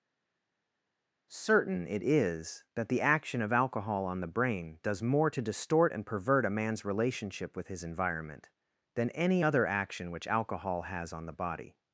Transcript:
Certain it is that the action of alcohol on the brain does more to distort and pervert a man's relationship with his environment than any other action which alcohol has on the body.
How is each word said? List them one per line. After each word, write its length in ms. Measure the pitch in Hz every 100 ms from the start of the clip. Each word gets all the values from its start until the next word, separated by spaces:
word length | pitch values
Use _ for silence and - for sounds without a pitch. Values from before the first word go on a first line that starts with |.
| _ _ _ _ _ _ _ _ _ _ _ _ _
Certain 540 | - - 214 - 92
it 160 | 85 101
is 640 | 107 151 95 82 82 - _
that 160 | - 113
the 120 | 123
action 420 | 127 156 - 123
of 100 | 107
alcohol 520 | 120 131 117 104 101
on 140 | 95 92
the 160 | 87
brain 440 | 101 127 98 82 80
does 220 | 104 98
more 260 | 117 143 156
to 140 | 143
distort 500 | 107 104 - 156 170
and 160 | 107 101
pervert 380 | 107 98 135
a 60 | 107
man's 340 | 107 110 110
relationship 720 | 101 98 123 - 101 - 87 -
with 100 | 87
his 160 | 92
environment 680 | 85 82 90 80 78 71 - _ _ _ _
than 160 | - 117
any 320 | 139 180 185
other 240 | 156 143
action 460 | 90 101 95 - 87
which 160 | 85 -
alcohol 560 | 110 107 90 98 87
has 300 | 85 92 85
on 120 | 80
the 80 | 82
body. 440 | 78 90 78 - _ _